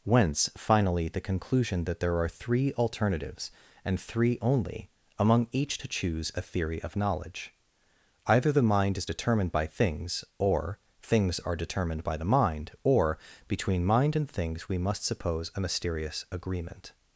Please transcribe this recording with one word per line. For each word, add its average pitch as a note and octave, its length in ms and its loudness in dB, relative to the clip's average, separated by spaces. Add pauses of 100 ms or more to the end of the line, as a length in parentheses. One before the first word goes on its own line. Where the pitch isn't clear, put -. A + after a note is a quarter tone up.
Whence, G2+ 540 4
finally, F2+ 520 2
the F#2 120 -4
conclusion F#2+ 640 0
that E2+ 160 -4
there F2 180 2
are E2 120 0
three B2+ 440 -2
alternatives, G2+ 760 -2 (340)
and F#2+ 140 0
three A#2+ 420 0
only, A#2+ 480 -2 (300)
among A2+ 320 4
each C#3 260 -2
to - 120 -12
choose D#2+ 460 -4
a F2 60 -4
theory E2 420 -4
of - 120 -10
knowledge: F2 580 -4 (720)
either B2+ 280 4
the C#3 100 6
mind G2 340 4
is F#2+ 80 -4
determined G#2+ 480 0
by D#2 140 2
things, E2+ 580 -2 (140)
or F#2+ 400 0 (240)
things G2+ 380 0
are F2 160 -4
determined E2 480 -4
by D#2+ 120 -2
the D#2+ 140 -4
mind, F2 440 0 (100)
or F#2+ 340 2 (300)
between F#2 380 0
mind B2+ 300 2
and D3+ 140 -2
things E2 400 -6
we F#2+ 80 0
must F#2+ 260 -2
suppose E2 520 -4
a G2 60 -4
mysterious D#2+ 720 -4
agreement. F2+ 600 -8 (220)